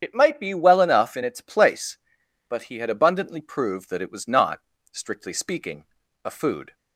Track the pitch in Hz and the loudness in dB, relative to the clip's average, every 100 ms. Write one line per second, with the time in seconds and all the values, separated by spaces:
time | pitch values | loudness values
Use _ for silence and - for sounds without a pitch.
0 | - 226 302 311 190 185 180 185 180 117 | -8 2 2 2 -6 2 4 6 6 4
1 | 117 127 123 - _ - 175 80 - - | 2 -2 -8 -8 _ 4 4 4 -12 -14
2 | _ _ _ _ _ 117 - 117 117 107 | _ _ _ _ _ -10 -10 -8 -6 2
3 | 156 185 185 165 - - 117 95 - 90 | 2 2 -8 -12 -10 -4 -4 -4 -8 -8
4 | 92 101 - 127 87 78 _ _ _ - | -8 -10 0 2 2 -2 _ _ _ -16
5 | - 101 95 82 - 180 - 76 _ _ | -10 -10 -8 -10 -8 -8 -8 -14 _ _
6 | _ _ - - 151 82 67 _ _ | _ _ -14 -4 -4 -4 -12 _ _